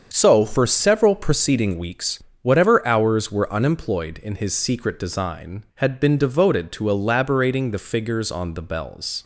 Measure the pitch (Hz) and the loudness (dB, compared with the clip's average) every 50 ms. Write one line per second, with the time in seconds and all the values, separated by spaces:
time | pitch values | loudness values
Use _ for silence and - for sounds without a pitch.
0 | _ - - - - 202 135 107 107 - - 135 127 120 - - - 202 214 214 | _ -6 -2 4 6 6 6 6 4 2 2 0 2 2 0 2 2 2 4 4
1 | - 104 98 - - - 143 - - - 139 117 113 101 90 82 87 87 87 - | 4 2 2 2 0 0 0 2 2 0 2 2 2 -2 -2 -4 -6 -8 -8 -8
2 | - - - - - - _ _ _ 120 135 160 180 214 233 220 - 120 117 110 | -8 -8 -8 -8 -14 -20 _ _ _ 2 4 4 4 4 4 2 2 2 2 2
3 | 110 110 110 110 107 - 101 101 101 - 101 104 120 147 165 160 - - 104 87 | 4 4 2 0 -2 -2 -2 -2 -2 -2 0 0 2 2 0 0 -2 -4 -2 -2
4 | 82 80 80 - - 107 101 - 110 98 - - - - 127 120 - 107 90 - | -2 -6 -10 -10 -10 -10 -6 -4 -4 -4 -4 -4 -2 -2 -4 -2 -2 -6 -4 -4
5 | 101 87 - 98 92 87 80 80 76 82 90 104 107 _ _ - 139 135 131 127 | -8 -6 -4 -4 -4 -4 -6 -10 -12 -12 -12 -14 -14 _ _ -2 -2 -2 0 2
6 | 147 147 147 139 143 131 123 156 190 196 139 90 85 85 - - 107 104 101 101 | 2 2 4 2 2 0 2 2 2 2 2 0 -4 -6 -8 -4 -2 0 0 0
7 | 98 110 117 127 131 139 139 131 127 131 127 135 135 123 101 98 - - - 117 | 0 0 0 0 0 0 0 0 0 0 0 -2 -4 -4 -6 -6 -6 -4 -6 -4
8 | 110 117 117 113 110 - - 87 90 85 82 87 82 - 80 80 73 55 50 80 | -4 -2 -4 -4 -4 -4 -6 -6 -6 -6 -6 -8 -8 -6 -6 -6 -6 -8 -12 -12
9 | - - - - - | -12 -10 -10 -10 -10